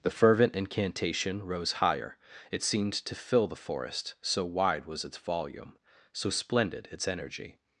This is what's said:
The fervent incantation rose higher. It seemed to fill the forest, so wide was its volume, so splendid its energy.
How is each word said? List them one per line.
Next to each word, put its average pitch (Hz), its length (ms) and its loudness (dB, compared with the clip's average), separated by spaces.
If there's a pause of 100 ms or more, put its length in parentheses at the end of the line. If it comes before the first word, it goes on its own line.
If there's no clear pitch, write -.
The 92 60 2
fervent 110 460 6
incantation 98 880 -2
rose 87 280 -2
higher. 71 440 0 (340)
It 92 120 -4
seemed 104 300 0
to - 220 -6
fill 113 320 2
the 80 80 -6
forest, - 680 -6
so - 220 0
wide 87 420 2
was 78 200 -8
its 71 120 -12
volume, 82 560 -6 (380)
so - 180 -2
splendid - 640 0
its - 160 -6
energy. 87 500 -6 (220)